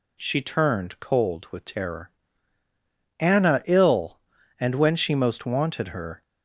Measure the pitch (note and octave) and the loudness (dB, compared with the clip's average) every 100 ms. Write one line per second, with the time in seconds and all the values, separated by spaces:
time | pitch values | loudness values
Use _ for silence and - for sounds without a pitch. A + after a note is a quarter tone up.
0 | _ _ - C#3+ - - D#3 G#2+ F2+ - | _ _ -6 -4 -2 0 2 0 -4 -12
1 | - C3 G#2 E2+ - F2+ - G#2+ F#2 E2 | -2 0 0 -4 -10 -12 -8 -6 -6 -8
2 | E2 _ _ _ _ _ _ _ _ _ | -14 _ _ _ _ _ _ _ _ _
3 | _ _ E3 G3+ F#3 C3+ - F3+ F3+ A2 | _ _ 2 4 4 2 2 4 6 4
4 | E2 _ _ _ _ _ B2 B2+ D3+ D#3+ | -2 _ _ _ _ _ -2 2 2 2
5 | - C#3+ B2 - A#2 B2+ D#3+ - F#2+ F2+ | 0 2 0 -2 -4 -2 -2 -4 -8 -8
6 | E2 E2 _ _ | -10 -12 _ _